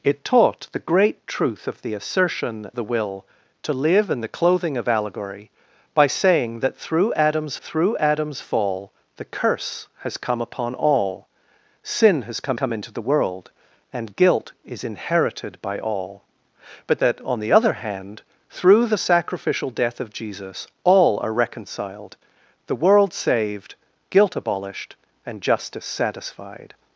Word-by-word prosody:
It 140 0 0
taught 245 -2 +4
the - - -4
great 195 +5 +3
truth - - -3
of - - -6
the - - -5
assertion 110 - -2
the 120 - -3
will 105 -4 -3 0.4
to 150 - -1
live 170 +10 +3
in 120 - -1
the 115 - -5
clothing 175 -3 +1
of 120 - -5
allegory 105 -2 -3 0.4
by 150 - +7
saying 130 -7 +2
that 130 - -1
through 175 +7 0
Adam's 155 -1 +1
through 175 +8 0
Adam's 150 -1 0
fall 100 -2 -2 0.3
the - - -9
curse - - -2 0.2
has - - -5
come 120 -1 -2
upon 120 +1 -5
all, 125 -11 0 0.6
sin 200 - +4
has 115 -1 -6
come 130 -4 -3
come 125 0 -2
into 110 0 -7
the 115 - -7
world, 105 -8 -1 0.4
and 115 -5 -7
guilt 185 0 +3
is - - -10
inherited - - -2
by 100 0 -5
all; 100 -2 -5 0.6
but - - +1
that, - - +2
on 125 -3 -2
the 105 - -3
other 220 +2 +7
hand, 100 -1 -8 0.3
through 205 +6 +6
the 215 -2 +1
sacrificial 175 -5 0
death 120 0 -2
of 110 - -6
Jesus 100 -4 -9 0.2
all 180 - +6
are 110 - -2
reconciled, 105 -3 -4 0.5
the - - -1
world 200 +2 +5
saved, 105 -4 -1 0.4
guilt 200 -1 +5
abolished, 100 0 -5 0.3
and - - -9
justice - - -1
satisfied. - - -6
120 Hz, 150 wpm, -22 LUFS, 105-170 Hz, 0.6 s, by